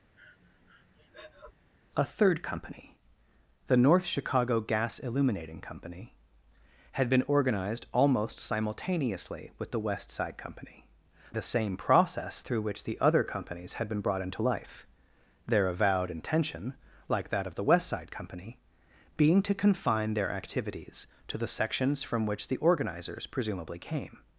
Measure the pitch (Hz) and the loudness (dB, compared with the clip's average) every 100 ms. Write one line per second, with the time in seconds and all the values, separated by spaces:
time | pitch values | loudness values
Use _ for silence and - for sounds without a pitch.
0 | _ _ 1077 _ _ _ _ - _ _ | _ _ -20 _ _ _ _ -20 _ _
1 | _ - - - - _ _ _ _ - | _ -20 -20 -20 -20 _ _ _ _ -2
2 | 139 - 202 165 - 82 - - - _ | -2 4 4 4 -2 -8 -8 -16 -18 _
3 | _ _ _ _ _ _ - 123 127 180 | _ _ _ _ _ _ 2 6 8 6
4 | 180 - - 131 123 117 107 110 113 - | 4 -4 0 0 2 0 0 0 0 -4
5 | 127 123 135 98 80 82 - - - 87 | -4 2 2 0 -6 -12 -12 -12 -10 -12
6 | 113 _ _ _ _ _ - - - - | -14 _ _ _ _ _ -20 -20 -8 -2
7 | 123 127 - 143 127 104 95 117 - 127 | 4 4 4 2 4 0 -2 -4 -2 2
8 | 143 117 110 - - 110 107 110 - 180 | 4 4 0 -4 -2 0 -2 -4 -2 0
9 | 131 92 - 85 - - 107 117 104 98 | 0 -2 -6 -8 -10 -10 -4 -2 -2 -4
10 | - - 87 - 90 - - - _ _ | -4 -4 -4 -6 -12 -12 -16 -18 _ _
11 | _ _ - 110 - 117 107 92 - 143 | _ _ -8 -4 0 0 0 -2 4 4
12 | 180 - 90 - - 117 107 - - 110 | 4 -2 -6 -8 -2 -2 -2 -4 -6 2
13 | 147 156 113 98 90 87 90 - 107 107 | 4 4 0 -6 -8 -10 -10 -6 -2 0
14 | 101 95 92 90 117 113 - - - _ | 0 -2 -4 -2 0 0 -6 -20 -20 _
15 | _ _ _ _ - 113 92 90 101 95 | _ _ _ _ 0 2 2 4 2 4
16 | 90 82 - 160 160 80 107 - - - | 0 -6 0 0 0 -4 -10 -10 -20 -20
17 | - 107 - 101 95 85 104 175 - 90 | -4 -4 -2 -4 -4 -2 4 4 4 -4
18 | 80 - 95 90 98 - _ _ _ - | -6 -12 -10 -10 -12 -16 _ _ _ -20
19 | - - 151 190 190 196 202 190 131 110 | -18 2 6 6 4 4 4 4 2 2
20 | 110 107 95 98 - 131 104 90 78 - | 2 0 0 -2 -4 -4 -4 -8 -8 -6
21 | - _ - 113 117 - 110 - 131 143 | -6 _ -10 -4 -2 0 -2 0 0 0
22 | - 117 107 104 - 131 160 165 110 85 | -2 -2 0 -2 -2 2 2 2 0 -4
23 | 87 85 - - 110 95 82 87 - 156 | -8 -8 -6 -4 -2 -2 -6 -10 -6 -6
24 | - - _ | -6 -14 _